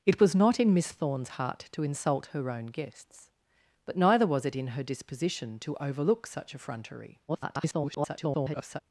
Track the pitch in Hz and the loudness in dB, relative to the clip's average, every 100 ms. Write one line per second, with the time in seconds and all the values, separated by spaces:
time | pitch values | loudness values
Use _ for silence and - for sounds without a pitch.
0 | - - 202 190 214 247 233 180 - - | 2 6 6 8 4 6 4 4 2 -4
1 | 151 135 120 - 127 - - - 147 139 | -2 -2 -6 -4 -4 -6 -12 -4 -4 0
2 | 156 139 - 151 127 117 113 135 139 - | 0 0 -2 -6 -4 -6 -8 -8 -10 -12
3 | - - - _ _ _ _ _ - 190 | -20 -20 -20 _ _ _ _ _ -8 4
4 | 180 226 208 139 139 131 131 123 131 135 | 6 6 4 2 0 -4 -4 -6 -4 -6
5 | - 127 170 - 117 110 - 143 143 135 | -8 -4 -4 -4 -8 -8 -8 -4 -4 0
6 | 156 226 - - - 135 - 117 113 117 | 2 0 -2 -10 -10 -14 -10 -10 -10 -14
7 | 110 - - 160 - - 160 165 143 - | -14 -18 -6 -4 -4 -4 -2 -2 -4 -4
8 | 147 - 156 143 135 147 - - _ | -6 -2 -2 0 -2 -4 -8 -14 _